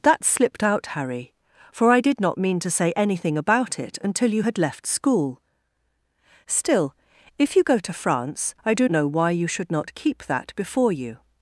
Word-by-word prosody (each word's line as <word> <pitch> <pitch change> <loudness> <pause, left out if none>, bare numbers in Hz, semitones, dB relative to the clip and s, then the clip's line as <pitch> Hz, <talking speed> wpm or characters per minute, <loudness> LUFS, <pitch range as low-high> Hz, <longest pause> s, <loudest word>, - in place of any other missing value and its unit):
"That 310 +2 +5
slipped 240 -4 +3
out, 210 0 +1
Harry, 125 -4 -7 0.4
for 235 +1 +4
I 245 0 +7
did 280 -1 +1
not 180 -4 0
mean 185 -1 0
to 180 0 -3
say 170 0 +2
anything 185 -6 0
about 220 - +1
it - - -8
until 215 +4 +1
you 215 0 +1
had 235 +2 -2
left - - -2
school; 155 - 0 1.0
still, - - +1 0.4
if 290 +6 +1
you 375 - +7
go 270 -6 +3
to 185 - -7
France 145 -4 -2
I 220 0 +3
do 255 +2 +3
know 155 -6 +1
why 165 +3 +1
you 170 0 -1
should 175 0 -4
not 150 -2 -4
keep 305 -4 -3
that - - -4
before 235 +4 0
you. 125 -9 -7
195 Hz, 190 wpm, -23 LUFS, 165-240 Hz, 1.0 s, I